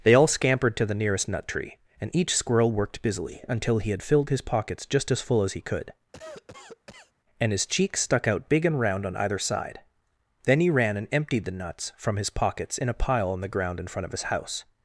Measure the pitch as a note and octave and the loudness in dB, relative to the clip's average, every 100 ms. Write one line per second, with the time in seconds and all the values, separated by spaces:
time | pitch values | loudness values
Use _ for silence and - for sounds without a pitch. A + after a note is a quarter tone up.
0 | A2 B2 D#3 - C3 C3 B2 - G#2+ G#2 | 8 8 8 4 0 2 0 0 -2 0
1 | G#2+ G2 - F2 - D2+ - - _ _ | 0 0 -2 -6 -6 -8 -8 -14 _ _
2 | G2+ E3+ F3 - - A#2 A#2 G#2+ G#2 - | -2 0 0 -2 2 4 4 2 -2 -2
3 | A#2 F2+ E2 - - A#2 - A2+ G#2+ G2 | -2 -2 -6 -10 -4 -2 0 0 0 -4
4 | - D3 C#3+ C3+ - A#2 - F2+ - C3+ | 2 2 4 -2 0 -4 -2 -10 -2 -2
5 | - C3 - A#2 G2 E2 - F#2 - - | 0 -4 2 2 2 -4 -6 -6 -6 -18
6 | _ - D#5+ C#5+ - - - A4+ - - | _ -18 -16 -16 -20 -20 -20 -20 -20 -20
7 | - _ _ _ A2+ G2 - - F#3+ - | -20 _ _ _ -2 0 -2 0 0 0
8 | - B2 - G2+ - D#3 E3 D3+ A2 F#2+ | 0 0 2 -2 0 2 2 2 0 0
9 | G2 F#2+ G2+ G2 - G2+ - - _ _ | -4 -4 -2 -2 -2 -4 -6 -12 _ _
10 | _ _ _ _ - C#3 F3 C#3 A2 G#2 | _ _ _ _ 2 4 4 4 2 0
11 | A#2 D3 D3+ A#2+ F#2 F#2 F2+ - - _ | -2 -2 0 -2 -2 -6 -8 -8 -12 _
12 | - G2+ G2+ - G#2 - E2+ - B2+ A#2 | -2 -2 -2 0 -2 -2 -8 -4 -4 0
13 | - B2+ F#2 F#2 F#2+ G2 F2+ F2+ F2+ - | 0 2 0 -2 -4 -2 -2 -4 -6 -6
14 | F#2 - - G2 - - - _ | -6 -8 -4 -4 -4 -12 -12 _